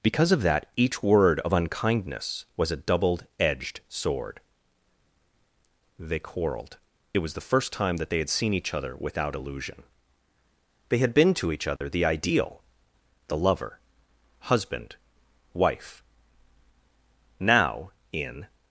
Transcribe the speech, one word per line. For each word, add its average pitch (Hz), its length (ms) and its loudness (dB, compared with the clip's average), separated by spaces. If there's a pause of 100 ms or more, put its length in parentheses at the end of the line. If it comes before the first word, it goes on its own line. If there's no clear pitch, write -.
Because 170 280 2
of 165 100 4
that 78 240 2 (100)
each 127 280 0
word 101 380 6
of 87 120 0
unkindness 92 920 -2 (120)
was 80 140 0
a 78 60 -2
doubled 87 480 0 (140)
edged 71 480 -2
sword. 65 520 -6 (1600)
They 80 200 -4
quarreled. 69 580 -6 (360)
It 101 60 2
was 80 140 -4
the - 80 -10
first - 300 0
time 90 260 0
that 80 120 -4
they 85 80 0
had 76 120 -2
seen 110 240 0
each 90 200 -2
other 67 240 -6
without 73 380 -6
illusion. 67 480 -10 (1040)
They 123 80 2
had 120 160 0
been 165 220 6
to 85 160 -2
each 76 160 -4
other 73 200 -4
the 85 180 0
ideal, 82 560 0 (680)
the 85 100 -4
lover, 85 420 0 (680)
husband, - 480 -2 (580)
wife. 85 500 0 (1400)
Now, 92 520 0 (200)
in 67 360 -10 (240)